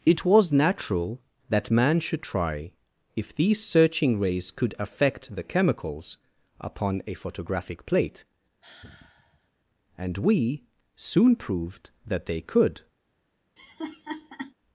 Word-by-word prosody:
It 165 +1 +4
was 195 -2 +7
natural 130 - +1 0.3
that 105 +1 0
man 125 +9 +4
should 160 0 -3
try 80 - -4 0.5
if 110 - -6
these 210 +7 +3
searching 160 - +4
rays 90 -2 0
could 95 - -3
affect - - -2
the - - -6
chemicals 75 +2 -1 0.4
upon 95 -2 -4
a - - -7
photographic - - -7
plate, - - -1 1.7
and 90 +1 -6
we 150 - +1 0.3
soon 245 +1 +5
proved 90 - -7 0.2
that - - -4
they 80 -1 -4
could. 235 - +1
120 Hz, 105 wpm, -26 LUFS, -, 1.7 s, was